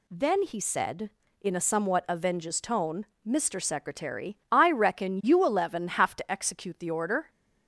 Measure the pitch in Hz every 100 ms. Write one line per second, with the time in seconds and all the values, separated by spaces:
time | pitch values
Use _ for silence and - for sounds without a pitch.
0 | _ 175 285 392 349 214 - - 104 160
1 | 214 _ _ _ 196 180 - 208 202 180
2 | - 175 180 175 165 - - 226 160 165
3 | 214 _ 214 294 - 190 - 147 - -
4 | 147 110 175 - _ 247 339 269 202 -
5 | 190 190 208 359 359 196 170 170 175 190
6 | 185 - - 196 - - 185 - 170 160
7 | 165 254 - _ _ _